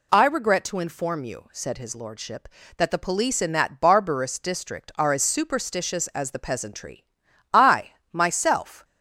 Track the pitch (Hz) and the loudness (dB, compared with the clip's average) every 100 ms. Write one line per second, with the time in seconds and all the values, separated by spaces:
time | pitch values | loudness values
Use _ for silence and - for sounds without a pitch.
0 | _ 202 269 302 220 190 - 190 170 - | _ 6 6 4 2 2 0 -6 -6 -4
1 | 170 165 123 76 - - 139 117 117 117 | -4 -4 -8 -12 -16 -10 -8 -6 -8 -10
2 | 110 113 - 113 - - - - 170 175 | -12 -12 -12 -12 -14 -20 -20 -2 -2 0
3 | - 190 247 - 170 160 139 139 165 202 | -2 -2 0 0 0 0 0 2 4 4
4 | 190 135 127 - 180 180 - 95 - - | 4 -4 -4 -6 -6 -6 -8 -12 -10 -2
5 | 151 139 - - 320 262 - 180 - 175 | 0 2 2 0 -2 -4 -4 -6 -4 -4
6 | - - 139 131 - 123 110 104 71 62 | -4 -4 -6 -8 -6 -6 -6 -12 -16 -20
7 | _ _ _ _ _ 214 262 180 - _ | _ _ _ _ _ 6 6 4 -2 _
8 | _ 170 175 - 330 - - - _ _ | _ -2 0 2 0 0 -2 -20 _ _